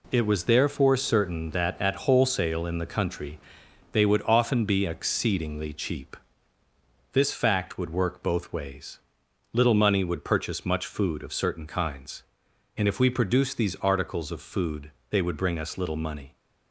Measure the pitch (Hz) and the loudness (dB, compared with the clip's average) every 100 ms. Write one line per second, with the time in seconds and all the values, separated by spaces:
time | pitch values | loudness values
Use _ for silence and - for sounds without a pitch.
0 | - 123 107 98 - 117 143 - 135 127 | 0 0 2 2 4 4 4 4 4 4
1 | - 110 90 85 80 87 87 - 98 98 | 2 2 2 -2 -2 0 -2 0 -2 0
2 | - 127 131 - 82 82 85 85 82 - | 2 4 4 0 -2 -2 -2 -4 -4 -2
3 | 92 - 73 76 - - - - _ 110 | -4 -4 -10 -10 -18 -20 -20 -20 _ 2
4 | 104 104 - 113 117 123 101 98 95 82 | 4 4 4 2 4 0 2 0 0 -4
5 | - - 117 95 78 76 78 76 - 80 | -6 -2 0 0 -2 -6 -6 -8 -8 -8
6 | 67 - _ _ _ _ _ _ _ _ | -8 -18 _ _ _ _ _ _ _ _
7 | _ 135 143 - 117 98 90 - 80 85 | _ 0 0 0 0 0 -2 -6 -4 0
8 | 90 - 92 87 - 80 71 71 - - | -2 -2 -2 -2 -2 -8 -8 -12 -16 -18
9 | _ _ _ _ _ 117 123 107 104 98 | _ _ _ _ _ 2 4 6 4 4
10 | 90 82 - 104 - 82 - 90 - - | 0 -4 0 0 0 -6 -2 -2 -2 -2
11 | 95 76 73 - 92 80 76 98 80 71 | 0 0 -6 -2 -2 -4 -6 -2 -2 -4
12 | 67 - _ _ _ _ _ - 101 - | -14 -18 _ _ _ _ _ 0 0 2
13 | 127 127 104 127 135 - 104 - 98 95 | 2 2 2 2 0 -2 -2 0 0 2
14 | 90 87 78 80 - 101 85 76 73 _ | 0 -4 -6 -8 -6 -2 -2 -4 -10 _
15 | _ 104 87 78 92 85 76 - 87 80 | _ -2 0 -2 -2 -2 -6 -6 -4 -2
16 | 80 73 67 _ _ _ _ | -4 -6 -12 _ _ _ _